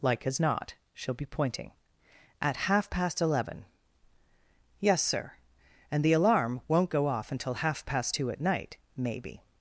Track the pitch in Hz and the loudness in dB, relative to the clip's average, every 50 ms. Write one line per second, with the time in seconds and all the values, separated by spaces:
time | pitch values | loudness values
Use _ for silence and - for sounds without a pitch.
0 | - 131 120 - - 135 131 - 165 151 120 - - - - _ _ _ _ - | 2 0 0 0 -2 -4 0 2 0 0 0 -2 -6 -10 -16 _ _ _ _ -10
1 | - - 123 120 143 - - - 147 127 - - - - _ _ _ _ _ _ | -6 -6 -6 -6 -8 -8 -2 -2 -2 -2 -2 -6 -12 -14 _ _ _ _ _ _
2 | _ _ _ - - _ _ _ - 147 131 - - - 196 208 202 - - 180 | _ _ _ -20 -20 _ _ _ -4 -4 -2 -2 0 2 2 2 2 0 -2 -2
3 | 180 175 - - 170 160 151 127 - - - 73 - - _ _ _ _ _ _ | 0 -2 0 0 0 2 2 0 -2 -4 -8 -12 -14 -18 _ _ _ _ _ _
4 | _ _ _ _ _ _ _ _ _ _ _ _ _ _ _ _ 202 208 185 165 | _ _ _ _ _ _ _ _ _ _ _ _ _ _ _ _ 4 4 4 4
5 | - - - 113 - - - _ _ _ _ _ _ _ _ _ _ _ 143 147 | 2 -2 -2 -4 -4 -8 -16 _ _ _ _ _ _ _ _ _ _ _ 0 2
6 | 147 160 160 156 175 220 233 180 120 117 123 127 - - 156 170 185 180 - 147 | 6 6 6 6 6 6 4 4 2 0 -2 -6 -2 2 2 2 2 2 0 0
7 | 143 143 131 110 110 - 139 127 - 131 123 - 165 160 147 - - - 143 131 | 2 2 0 -2 -4 -4 -6 -4 -4 -4 -4 -2 -2 -2 -2 -4 -6 -4 -4 -2
8 | 117 - - - 139 120 104 - 147 185 180 113 - - - _ _ _ _ - | -2 -2 -4 -2 -2 -4 -4 -2 -2 -2 -2 -2 -6 -10 -20 _ _ _ _ -4
9 | 127 120 110 123 120 80 58 - _ _ _ _ | -4 -4 -4 -6 -10 -12 -14 -14 _ _ _ _